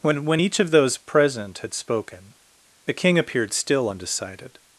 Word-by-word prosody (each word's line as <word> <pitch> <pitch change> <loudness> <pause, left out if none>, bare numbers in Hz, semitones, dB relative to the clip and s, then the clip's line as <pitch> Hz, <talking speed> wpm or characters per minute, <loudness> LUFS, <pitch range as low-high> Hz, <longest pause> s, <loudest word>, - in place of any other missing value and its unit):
When 150 -2 0
when 160 +1 +2
each 190 +5 +1
of 195 -6 +1
those 140 -6 +5
present 120 -11 0
had 115 - -10
spoken, 105 -5 -6 0.5
the - - -2
king 180 -1 +3
appeared 120 -9 -1
still 135 -5 +1
undecided. 95 -3 -7
135 Hz, 165 wpm, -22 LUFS, 110-160 Hz, 0.5 s, those